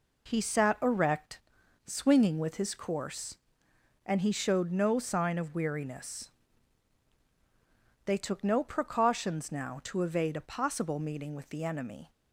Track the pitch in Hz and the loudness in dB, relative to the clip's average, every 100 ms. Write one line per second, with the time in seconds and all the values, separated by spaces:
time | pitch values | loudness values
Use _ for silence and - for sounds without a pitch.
0 | _ _ - 226 - 233 214 214 247 214 | _ _ -4 -4 0 4 4 4 0 4
1 | 156 151 _ - _ _ _ _ - - | 4 2 _ -20 _ _ _ _ -12 0
2 | 269 277 208 156 160 - - - - 156 | 6 6 6 4 -2 -2 -6 -4 -4 -4
3 | 131 - - - _ _ _ _ _ _ | -4 -8 -12 -14 _ _ _ _ _ _
4 | - 196 202 196 - 190 175 185 208 240 | -2 2 2 2 2 2 2 2 2 2
5 | 247 185 175 170 160 165 156 147 139 127 | 0 0 0 -2 -4 -2 -2 -2 -6 -10
6 | - - - _ _ _ _ _ _ _ | -12 -14 -16 _ _ _ _ _ _ _
7 | _ _ _ _ _ _ _ _ _ _ | _ _ _ _ _ _ _ _ _ _
8 | - 196 - 196 202 226 - - - - | -2 -2 0 -2 2 2 2 -4 -2 4
9 | 226 233 196 160 - 147 127 131 - 190 | 4 4 -2 -4 -4 -6 -6 -8 -6 -2
10 | 175 170 160 156 - - 269 - 160 147 | 0 2 0 -2 -8 -4 -4 -2 -4 -2
11 | 156 151 143 143 135 151 165 156 120 135 | -4 -6 -8 -10 -8 -6 -4 -4 -8 -12
12 | 156 _ _ | -16 _ _